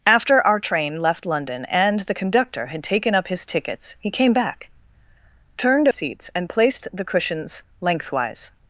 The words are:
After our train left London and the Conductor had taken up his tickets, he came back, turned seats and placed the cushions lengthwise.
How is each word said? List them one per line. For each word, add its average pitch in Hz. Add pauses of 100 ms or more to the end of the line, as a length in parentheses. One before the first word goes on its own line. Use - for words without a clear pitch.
After 233
our 208
train 160
left 165
London 135
and 202
the 196
Conductor 190
had 151
taken 208
up 185
his 180
tickets, -
he 208
came 247
back, - (880)
turned 277
seats -
and 175
placed -
the 185
cushions - (180)
lengthwise. 147 (180)